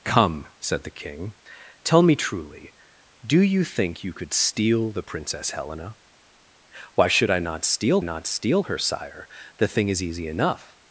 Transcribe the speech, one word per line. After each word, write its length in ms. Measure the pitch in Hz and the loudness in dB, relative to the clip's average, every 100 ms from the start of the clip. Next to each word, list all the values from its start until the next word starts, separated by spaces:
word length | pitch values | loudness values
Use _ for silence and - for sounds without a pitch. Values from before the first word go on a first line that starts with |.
"Come," 440 | - 123 95 78 69 - | 4 4 4 0 -10 -12
said 240 | - 80 | -4 -4
the 60 | - | -4
king, 460 | - 78 73 98 - - - - - | -12 -12 -10 -10 -12 -20 -20 -20 -10
"tell 180 | - 165 | 4 6
me 140 | 175 | 8
truly. 580 | 143 - 92 76 73 - _ - _ _ _ | 4 0 -6 -8 -14 -20 _ -20 _ _ _
Do 140 | 110 160 | 2 4
you 240 | 196 190 | 4 2
think 400 | 170 - 90 80 | 0 0 -2 -2
you 100 | 95 | -10
could 200 | - 82 | -8 -4
steal 580 | - - - 110 117 110 | -2 0 2 2 2 0
the 120 | 101 | -4
Princess 480 | - 82 73 76 - | -8 -10 -8 -6 -6
Helena?" 460 | - 71 78 87 110 _ _ _ _ _ _ _ - - | -8 -8 -10 -12 -14 _ _ _ _ _ _ _ -20 -4
"Why 120 | - 90 | 2 4
should 220 | - 107 | 4 2
I 100 | 92 | 2
not 260 | 85 80 | 0 -2
steal 380 | - - 110 139 | -2 0 2 2
not 260 | 87 80 - | 0 -6 -6
steal 380 | - 107 190 | -4 0 0
her, 140 | - 80 | -2 -4
sire? 500 | - 73 73 - - - - - | -4 -4 -8 -16 -18 -20 -20 -2
The 80 | 104 | 0
thing 220 | - 101 | 2 0
is 160 | 92 | 0
easy 240 | 90 82 80 | -4 -4 -4
enough. 500 | 80 165 - - _ _ | 0 0 -2 -10 _ _